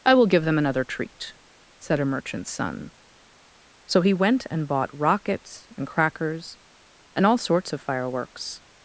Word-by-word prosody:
"I 260 - +9
will 250 -3 +8
give 180 -5 +4
them 160 -1 +3
another 135 -3 +1
treat," - - -8 0.5
said 150 - -1
a - - +1
merchant's 135 -1 -4
son. - - -6 0.9
So 185 - +4
he 195 +2 +5
went 200 +7 +3
and 160 -2 -3
bought 140 0 -2
rockets 195 +7 -1
and 135 - -6
crackers, 160 +1 -2 0.6
and 195 - +3
all 225 +4 +7
sorts 175 -6 0
of 145 - -5
fireworks. 125 -2 -5
160 Hz, 155 wpm, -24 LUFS, 140-195 Hz, 0.9 s, I